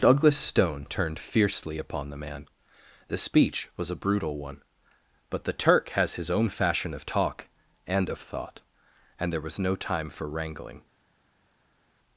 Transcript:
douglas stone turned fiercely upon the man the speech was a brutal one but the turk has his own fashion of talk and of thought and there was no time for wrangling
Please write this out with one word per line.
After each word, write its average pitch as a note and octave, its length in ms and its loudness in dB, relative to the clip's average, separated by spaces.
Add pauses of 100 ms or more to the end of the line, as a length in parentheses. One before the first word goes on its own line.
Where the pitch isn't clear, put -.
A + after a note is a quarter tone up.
douglas C#3+ 340 6
stone D#2 540 2
turned D#2+ 300 -2
fiercely G2 580 0
upon C#2+ 320 -6
the C#2+ 80 -10
man D2 300 -10 (600)
the - 100 -2
speech - 580 2
was F2 140 -2
a - 40 -2
brutal F#2+ 400 0
one C#2+ 280 -8 (680)
but - 140 -4
the F#2 100 -2
turk - 360 2
has F#2 260 2
his F2 160 -2
own G#2 180 2
fashion E2+ 460 -2
of - 100 -12
talk - 440 -2 (360)
and F#2 240 0
of - 80 -6
thought - 440 -10 (580)
and F2 120 -2
there D#2+ 140 -4
was D#2 140 -4
no F#2+ 160 0
time D#2+ 340 -4
for D#2 180 -8
wrangling D#2 540 -8 (1400)